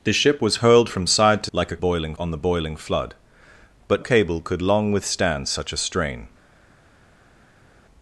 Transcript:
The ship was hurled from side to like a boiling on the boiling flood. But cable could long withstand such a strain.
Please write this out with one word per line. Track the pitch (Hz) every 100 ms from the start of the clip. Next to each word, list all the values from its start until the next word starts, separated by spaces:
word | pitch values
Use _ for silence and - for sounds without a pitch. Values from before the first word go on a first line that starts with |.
The | -
ship | 104 143 147
was | 110 -
hurled | 117 120 117
from | 98
side | 87 - 107 104
to | -
like | 87 87
a | 80
boiling | 90 85 78 76
on | 85
the | 78
boiling | 87 87 78 76
flood. | - 85 62 - _ _ - - - _ _
But | 101
cable | - 117 87 82
could | 82 90
long | 92 104 104
withstand | 101 - - 95 71 67
such | - 76
a | 78
strain. | - 95 78 60 57 _ _ _ _ _ _ _ _ _ _ _ _ _ _ _ _ _